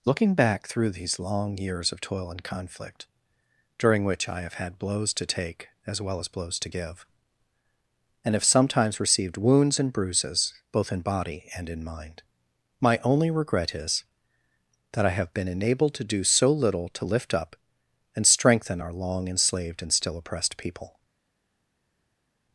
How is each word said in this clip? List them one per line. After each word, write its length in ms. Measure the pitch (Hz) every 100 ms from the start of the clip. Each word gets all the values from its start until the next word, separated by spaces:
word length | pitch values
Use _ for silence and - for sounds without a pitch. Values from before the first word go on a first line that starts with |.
Looking 300 | - 131 214
back 320 | 175 117 98
through 240 | - 120 113
these 300 | 90 90 -
long 400 | 90 101 104 98
years 320 | 98 90 87
of 100 | 85
toil 300 | - 98 87
and 120 | 87
conflict, 600 | - 92 90 - 98 _ - _ _ _ _ _ _ -
during 260 | 117 107
which 240 | 101 90 -
I 140 | 87
have 140 | 85
had 240 | - 90 95
blows 340 | 98 104 107
to 140 | - 90
take 400 | - 85 - - _
as 160 | - 101
well 180 | 98 92
as 120 | -
blows 280 | 98 87 -
to 100 | -
give, 360 | 92 82 90 - _ _ _ _ _ _ _ _ _ _ _
and 120 | 117 107
have 80 |
sometimes 560 | - 131 135 - 110 -
received 380 | 101 - 92 90
wounds 420 | 110 139 143 139
and 120 | 135
bruises, 640 | 117 95 87 65 85 - - _
both 220 | 110 101
in 80 | 95
body 460 | 87 98 87 78 - 90
and 120 | 85
in 160 | 82
mind, 380 | 80 80 78 - _ _ _ _ _ _
my 200 | 123 117
only 300 | 123 143 165
regret 420 | 160 147 98 82
is 300 | 80 78 - _ _ _ _ _ _ _ _ _
that 140 | - 101
I 40 |
have 240 | 95 87
been 140 | - 92
enabled 460 | 90 107 127 151 -
to 80 |
do 200 | 104 104
so 280 | 92 - 131
little 380 | 151 113 92 85
to 160 | - 90
lift 280 | 110 -
up 220 | 85 80 - _ _ _ _ _ -
and 80 |
strengthen 560 | 104 - 131 113 - 90
our 140 | 85
long 360 | 87 92 92 92
enslaved 540 | 90 - 92 85 82
and 120 | 82
still 240 | - 90 82
oppressed 400 | - 85 - -
people. 420 | 87 - - _ _ _ _ _ _ _ _ _ _ _ _ _ _ _ _